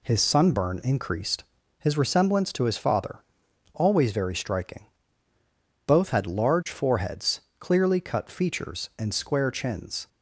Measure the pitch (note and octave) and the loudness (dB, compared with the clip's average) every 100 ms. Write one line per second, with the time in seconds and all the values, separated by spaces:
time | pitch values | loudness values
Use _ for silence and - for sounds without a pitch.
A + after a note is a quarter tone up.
0 | - A2+ - D3 F3 G#2+ F2+ F#2 B2 C3+ | 0 0 4 4 4 2 -2 -2 -2 -2
1 | - F2 F#2+ - - _ _ _ D3+ D3 | -2 -6 -4 -10 -12 _ _ _ -2 0
2 | C3+ F3+ F#3+ G3 F#3+ - A#2+ A2 C#3 G#2 | 2 2 4 2 -2 0 0 0 0 0
3 | - - _ _ _ _ _ - F3+ G3 | -2 -14 _ _ _ _ _ 0 2 4
4 | B2 G2+ F#2 F#2 - F#2+ - - - _ | 2 2 -2 -2 -2 -4 -4 -14 -20 _
5 | _ _ _ _ _ _ _ _ - D#3 | _ _ _ _ _ _ _ _ 4 4
6 | F#3+ A2+ F#2+ F#2 A#2+ E3+ E3+ - C3+ A#2 | 4 0 0 0 2 0 -2 -4 0 0
7 | F2 - - - _ _ - F3+ F#3 F#3 | 0 -4 -6 -6 _ _ 0 2 4 0
8 | - A2+ - - F3+ - - F2+ - - | -2 -6 -6 -4 -2 -2 -8 -10 -12 -6
9 | G#2+ - - C#3 C3+ - B2+ G2+ - - | -4 -4 -2 0 0 -2 -4 -6 -8 -12
10 | - _ | -12 _